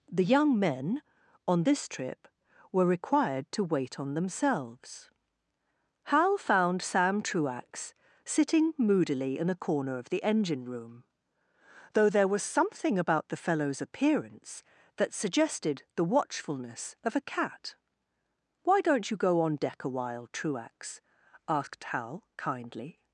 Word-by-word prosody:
The 185 +1 +2
young 275 +3 +5
men, 185 - 0 0.5
on 175 -2 +3
this 285 +6 +2
trip, - - -9 0.4
were 185 -2 +4
required 180 - +1
to 210 - -1
wait 145 -8 -3
on 140 -1 -5
themselves. 185 - -3 0.9
Hal 340 +7 +4
found 185 - +3
Sam 190 +3 +2
Truax 145 -11 -4 0.3
sitting 320 +1 +3
moodily 155 - +2
in 165 +2 -1
a 185 - 0
corner 140 -7 -2
of 125 - -12
the 180 - -2
engine 200 - +1
room, 120 -1 -12 0.9
though 215 -2 +6
there 205 -2 +5
was 205 +1 0
something 315 - +1
about 165 -3 +1
the 160 - -5
fellow's 150 -5 -1
appearance 290 +3 -2 0.4
that - - 0
suggested 300 - 0
the 175 - +1
watchfulness 145 - -2
of 230 - -2
a 285 0 -1
cat. - - -4 0.9
"Why 385 +3 +5
don't 285 - +2
you 220 - -2
go 180 -4 +3
on 160 -2 +1
deck 145 - -5
a 145 - -3
while, 120 -2 -6
Truax?" 135 -8 -7 0.5
asked - - -3
Hal, - - -6
kindly. 120 -2 -7
180 Hz, 135 wpm, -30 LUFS, -, 0.9 s, though